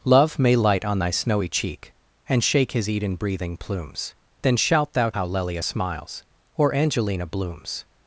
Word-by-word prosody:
Love 135 +5 +6
may 125 -2 +6
light 105 -5 +3
on 105 -1 -1
thy 90 -2 0
snowy 105 0 +1
cheek, - - -4 0.3
And 125 -3 +2
shake 135 0 +3
his 110 -4 -1
Eden 105 -3 -2
breathing 95 -3 -4
plumes; 85 -5 -7 0.3
Then 125 -2 +3
shalt 150 +3 +3
thou 115 -3 +2
how 100 -5 -3
Lelia 90 -2 -3
smiles, 90 -3 -4 0.3
Or 145 -2 +3
Angelina 115 - 0
blooms. 90 0 -6
105 Hz, 165 wpm, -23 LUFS, 90-125 Hz, 0.3 s, Love